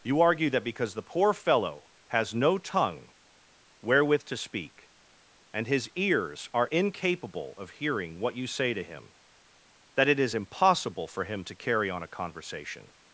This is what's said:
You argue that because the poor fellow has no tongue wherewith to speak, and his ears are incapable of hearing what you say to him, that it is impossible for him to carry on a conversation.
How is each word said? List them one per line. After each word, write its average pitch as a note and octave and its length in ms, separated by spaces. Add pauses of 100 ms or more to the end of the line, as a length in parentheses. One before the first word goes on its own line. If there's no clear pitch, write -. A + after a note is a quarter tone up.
You C3+ 160
argue E3 300
that B2 140
because A2+ 300
the G#2+ 100
poor G3 300
fellow G2 560 (180)
has A2+ 260
no C#3+ 240
tongue G2+ 520 (720)
wherewith C#3+ 440
to B2 120
speak, - 520 (640)
and A2 140
his B2+ 280
ears B2 580
are A#2+ 140
incapable E3+ 920
of F#2+ 240
hearing G2 380
what A2 160
you B2 120
say B2 260
to G2 100
him, D2 300 (800)
that C3+ 120
it C#3+ 120
is A#2+ 160
impossible G#2 760
for F#2 160
him G2+ 200
to F2+ 100
carry G#2+ 360
on F2+ 120
a E2 60
conversation. D#2+ 840 (220)